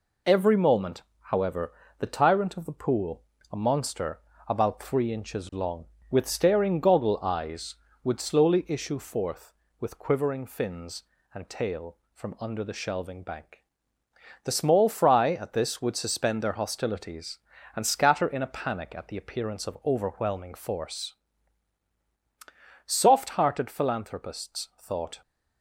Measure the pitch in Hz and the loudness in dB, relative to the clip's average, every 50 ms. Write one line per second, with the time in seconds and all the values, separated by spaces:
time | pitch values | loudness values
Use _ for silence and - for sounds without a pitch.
0 | _ _ _ _ _ 175 190 196 185 214 220 202 180 151 123 104 95 87 82 - | _ _ _ _ _ 4 6 6 8 6 6 6 6 6 4 4 2 -4 -8 -10
1 | _ _ _ _ _ - - 95 95 92 85 87 85 - - - - - _ _ | _ _ _ _ _ 0 2 2 2 2 0 -2 -4 -4 -8 -20 -20 -20 _ _
2 | - - - - 143 160 190 202 196 190 - 185 165 - 151 _ - - 131 107 | -8 -6 2 4 6 6 6 4 0 -4 -6 -8 -10 -10 -12 _ 0 0 0 0
3 | 95 82 80 - _ _ _ _ _ _ - 101 107 120 139 147 - - - - | 0 -4 -8 -10 _ _ _ _ _ _ -8 -2 0 0 0 0 -2 -4 -6 -4
4 | 90 78 78 - _ _ _ _ - - 110 104 107 104 - - - - - 131 | -6 -6 -6 -10 _ _ _ _ -6 -4 2 2 2 2 2 -4 -8 -2 0 0
5 | 120 117 113 107 101 - - 104 92 95 - 95 95 87 85 82 82 - _ _ | 0 0 -2 -6 -8 -6 -8 -8 -8 -6 -6 -4 -2 -2 -4 -6 -12 -18 _ _
6 | - - 131 131 127 - - - - 175 202 208 202 196 185 156 - 190 185 156 | -8 2 2 2 2 2 -2 4 4 4 4 4 2 2 0 4 6 6 6 6
7 | 120 110 104 - - 92 90 82 80 78 80 80 - - - _ _ _ _ _ | 4 2 0 0 0 -2 -2 -2 -4 -6 -8 -10 -12 -14 -16 _ _ _ _ _
8 | _ 123 123 - - - - 151 151 165 180 185 - - 156 135 - - 147 131 | _ -2 -2 -2 -4 0 4 4 6 6 4 2 0 -2 -6 -6 -4 -6 -6 -8
9 | - - - 120 95 87 80 - - - _ _ _ _ _ _ - - - _ | -8 -6 -4 -4 -2 -2 -6 -8 -14 -20 _ _ _ _ _ _ -10 -10 -10 _
10 | - - 143 135 147 143 135 135 127 - - - 127 98 87 85 85 85 - - | 0 0 0 2 2 -2 -2 -4 -8 -12 -6 -6 -4 -4 -4 -10 -10 -12 -12 -14
11 | _ _ _ _ _ _ - 98 90 _ - - 123 101 90 80 82 85 - _ | _ _ _ _ _ _ -14 -14 -14 _ -6 -4 -4 -4 -4 -6 -8 -12 -14 _
12 | _ _ _ - - 104 - - 117 113 113 107 104 104 104 - - - 95 92 | _ _ _ -10 -10 -10 -8 -6 -6 -6 -4 -6 -6 -6 -8 -8 -6 -4 -4 -4
13 | 90 95 90 90 90 - 82 78 - _ - _ _ _ _ _ _ _ _ _ | -6 -8 -12 -12 -10 -10 -10 -10 -12 _ -20 _ _ _ _ _ _ _ _ _
14 | _ _ _ _ - - - _ _ - 127 - - 151 165 190 220 220 - - | _ _ _ _ -20 -20 -20 _ _ -6 -4 -4 0 2 4 4 4 2 2 4
15 | 180 147 131 117 117 139 - 92 107 - - 113 117 - - - 127 120 110 - | 6 6 6 6 4 2 -2 -4 -8 -4 -2 -2 -2 -2 -4 -4 -4 -4 -2 -2
16 | - 110 - - - 113 110 110 110 107 98 - 107 - - - 131 117 104 92 | -4 -4 -4 -2 0 0 0 0 -2 -4 -2 -2 -4 -6 -4 -4 -4 -4 -4 -6
17 | - - 82 80 82 - - _ _ _ - - - - - 113 - - - - | -8 -12 -12 -12 -12 -14 -16 _ _ _ -20 -20 -20 -12 -10 -6 -4 -4 0 4
18 | 143 143 147 - 180 165 143 131 131 - - - - 135 113 90 82 - - 85 | 4 4 4 4 0 -2 -2 -4 -6 -6 -8 -8 -6 -6 -4 -4 -8 -10 -12 -14
19 | - - 107 98 - - - 127 113 107 104 98 - 113 101 - - 151 135 113 | -12 -10 -10 -10 -10 -8 -6 -6 -6 -6 -6 -6 -8 -10 -10 -6 -2 -2 0 0
20 | 101 95 - - 113 104 98 95 92 90 87 - - - 104 85 78 - - - | -2 -4 -4 -2 -2 -2 -2 -4 -8 -14 -16 -12 -6 -6 -4 -4 -6 -8 -8 -12
21 | - - _ _ _ _ _ _ _ _ _ _ _ _ _ _ _ _ _ _ | -12 -12 _ _ _ _ _ _ _ _ _ _ _ _ _ _ _ _ _ _
22 | _ _ _ _ _ _ _ _ - - _ _ - - - - _ - - - | _ _ _ _ _ _ _ _ -20 -20 _ _ -20 -20 -20 -20 _ -6 -2 4
23 | - 233 269 262 - - - - 160 143 - - 135 - - - 147 131 117 113 | 8 8 8 6 4 -4 0 2 2 2 2 0 -6 -6 -2 -2 0 0 0 -2
24 | 101 - - 90 - 90 - - - - _ - - _ _ _ - - 98 87 | -6 -8 -12 -10 -10 -10 -10 -10 -14 -10 _ -12 -12 _ _ _ -8 -6 -4 -4
25 | 82 78 - - _ _ _ _ _ _ _ _ | -4 -8 -10 -20 _ _ _ _ _ _ _ _